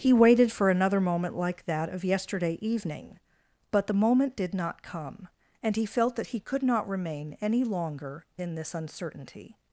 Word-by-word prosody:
He 260 -1 +6
waited 240 0 +8
for 195 -4 +3
another 190 +2 +3
moment 175 -2 -1
like 175 0 -3
that 160 -1 -1
of 185 0 -8
yesterday 185 -3 -1
evening, 215 -8 -5 0.5
but 205 -2 +2
the 210 - -2
moment 250 +6 +4
did 185 -4 -3
not 175 -3 -4
come, 170 +4 -11 0.3
and 220 -2 0
he 225 0 0
felt 235 +3 +1
that 235 +1 -6
he 235 - -2
could 275 +7 -4
not 235 -5 +2
remain 160 -6 -6
any 225 +4 +1
longer 160 - -5
in 175 -2 -6
this 160 +1 -7
uncertainty. 160 -4 -10
190 Hz, 180 wpm, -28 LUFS, 170-225 Hz, 0.5 s, waited